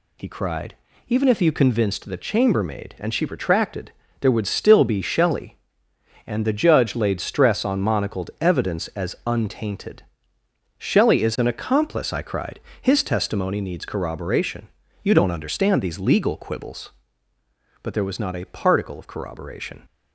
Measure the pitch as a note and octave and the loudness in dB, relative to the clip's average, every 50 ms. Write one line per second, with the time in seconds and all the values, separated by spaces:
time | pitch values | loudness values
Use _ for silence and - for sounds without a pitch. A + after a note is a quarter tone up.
0 | _ _ _ _ - F2+ - - G#2 F2+ E2 D#2+ D#2+ - - _ _ _ _ _ | _ _ _ _ -12 -10 -6 -4 -4 -2 -2 -4 -6 -8 -12 _ _ _ _ _
1 | _ _ A#3 B3+ C4+ C4 A#3+ - F3+ D#3+ C#3+ - C#3 C3 A2+ A#2 A2 G2+ - - | _ _ 0 2 4 4 4 4 2 0 4 4 4 4 4 2 0 0 0 -4
2 | - - F2+ F2 - - - A3 C4 B3+ E3 A#2 F#2+ D#2 C2+ - - - - - | -8 -8 -8 -8 -6 -2 0 2 2 4 2 2 0 -2 -6 -10 -12 -14 -12 -8
3 | - - - - D#3+ - E2 - - - F3+ A3 A3 - - - - - _ _ | -6 -6 -2 -4 -4 -4 -6 -8 0 2 2 2 2 -2 -4 -10 -10 -10 _ _
4 | _ _ _ _ - C3 A#2+ A2+ G2+ - - - - G#3+ G#3+ F#3 C3+ A2 G#2+ G2 | _ _ _ _ 2 2 2 2 0 -2 -6 2 8 8 8 8 8 2 2 -2
5 | G2 - - - E3+ F3 C#3 - - G#2+ - _ _ _ _ _ _ _ _ _ | -2 -2 0 0 2 2 0 -4 -6 -12 -18 _ _ _ _ _ _ _ _ _
6 | _ _ _ - _ - G#2+ G#2+ G#2+ A2 G#2+ G#2 - E3+ D#3+ C3+ A#2+ G#2+ - A#2+ | _ _ _ -20 _ -6 -4 -2 0 0 0 2 4 6 6 6 4 2 0 0
7 | A2 G2+ G2 F2 - - - - C3+ A#2+ G2+ - - - G2 G2 G2 G#2+ A2 G#2 | 0 0 0 -2 -6 -6 0 4 4 4 4 2 -2 -4 -2 0 0 0 0 0
8 | G2+ G2 - F#2+ E2+ - - _ - F3 F3 C#3+ F#2+ F#2+ E2 E2 - - _ G2+ | -2 -2 -4 -6 -8 -8 -8 _ 0 2 2 2 0 -2 -4 -4 -6 -8 _ -6
9 | F#2 F2+ - _ _ A#2+ A#2 A#2 A2 G2 - - A2+ G#2 G2+ - - - - - | -6 -6 -8 _ _ -4 -2 -2 -2 -4 -6 -8 -8 -8 -8 -8 -10 -14 -14 -14
10 | - _ _ _ _ _ _ _ _ _ _ _ _ _ _ _ - - - G3 | -20 _ _ _ _ _ _ _ _ _ _ _ _ _ _ _ -10 2 4 4
11 | A#3 B3 E3+ A2 G#2 A2+ - - A#2 A#2+ A#2 - - - B3+ D4 D#4 - - - | 6 6 4 4 2 0 0 2 0 0 0 -2 -4 0 0 0 0 -2 -4 -8
12 | - - - D2 D2 - - D2+ - - - - _ - - - - B3 D4 C#4 | -6 -4 -6 -8 -6 -6 -6 -6 -6 -8 -12 -14 _ -20 -20 -2 2 2 2 2
13 | - - B2+ G2 - - - G2+ F#2 F#2+ G2 G#2 G2+ F#2 F2+ E2 - - - G2+ | 2 0 -2 -2 0 -2 -2 -2 -2 -2 -2 -4 -4 -4 -6 -8 -8 -6 -4 -4
14 | F2+ E2 E2 D#2+ E2+ F2 A2+ D3 F#3 - - - - - _ _ _ _ _ _ | -2 -2 -4 -4 -4 -2 0 0 -2 -2 -8 -12 -16 -18 _ _ _ _ _ _
15 | _ F#3+ - D3+ G2+ F#2 E2+ D#2+ D#2 D2+ - - F#3 G3+ G3+ C#3 F#2+ F2 D#2+ F2 | _ 4 4 4 4 4 0 -4 -6 -8 -4 -2 0 2 2 2 0 -2 -4 -2
16 | F#2 A2+ E3 G#3+ D#3+ G2 D#2 - - - - - - - - - - - _ _ | 2 2 2 2 2 -2 -4 -4 -6 -8 -8 -8 -8 -12 -12 -14 -16 -18 _ _
17 | _ _ _ _ _ _ _ _ _ _ _ _ _ _ _ _ - A#2 - G#2+ | _ _ _ _ _ _ _ _ _ _ _ _ _ _ _ _ -10 -6 -4 -2
18 | G2 G2 F#2+ - G#2+ F#2 F2+ F2+ F2+ _ - - - F#3 F3 A#2+ - - D2 D#2 | -2 -2 -2 -4 -4 -4 -4 -6 -8 _ -14 -2 2 2 2 2 0 -4 -12 -12
19 | E2+ - - E2+ D2+ - - - D2+ C#2+ A#1 G1+ - - G1+ G1+ - _ _ _ | -14 -10 -10 -8 -8 -8 -10 -12 -12 -12 -12 -12 -12 -12 -14 -16 -20 _ _ _
20 | _ _ | _ _